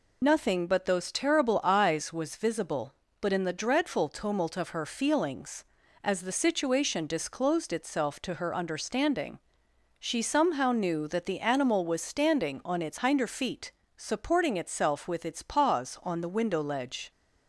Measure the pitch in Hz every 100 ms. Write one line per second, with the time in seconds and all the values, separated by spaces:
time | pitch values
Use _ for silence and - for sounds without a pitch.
0 | _ _ 269 311 240 180 175 185 185 180
1 | - - 269 311 240 202 175 196 196 156
2 | - 165 156 - 220 226 175 143 120 _
3 | _ _ 202 196 185 180 220 294 349 226
4 | 151 - 208 202 165 190 160 170 147 -
5 | 277 294 151 123 - - _ _ _ _
6 | 208 190 180 - 330 330 277 262 285 185
7 | 151 160 - - 269 330 - 165 - 175
8 | 147 - - 170 175 180 170 156 - 247
9 | 294 202 131 - _ _ _ _ _ _
10 | - 240 220 294 339 285 262 240 185 156
11 | 151 180 185 185 220 262 269 208 170 165
12 | - - 302 302 156 131 - 175 156 -
13 | 254 285 233 - 254 151 - _ _ _
14 | - 214 - 339 339 190 156 - 170 143
15 | - 170 165 - - 285 277 139 127 -
16 | 185 170 170 202 226 165 147 139 127 -
17 | - _ _ _